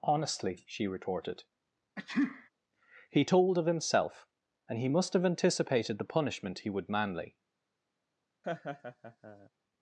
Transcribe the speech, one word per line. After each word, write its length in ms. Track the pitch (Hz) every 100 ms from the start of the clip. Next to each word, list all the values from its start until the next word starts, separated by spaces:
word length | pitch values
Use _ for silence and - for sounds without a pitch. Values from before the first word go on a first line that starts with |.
"Honestly," 600 | - 151 156 - 101 90
she 220 | - - 104
retorted. 560 | 92 - 90 90 90 - _ _ _ _ - - - 277 - - _ _ _ _ - -
"He 140 | 151
told 340 | 139 185 185 175
of 80 | 165
himself: 580 | 165 - 113 80 - - _ _ _ _
and 120 | 113
he 100 | 131
must 240 | 156 185
have 140 | 190
anticipated 720 | 180 170 180 - - 127 110 104
the 80 |
punishment 540 | 101 160 139 - 98 90
he 100 | 107
would 180 | 98 90
manly. 480 | 104 104 87 - _ _ _ _ _ _ _ _ _ _ _ 180 165 151 143 123 - 117 _ 110 101 101 _ _ _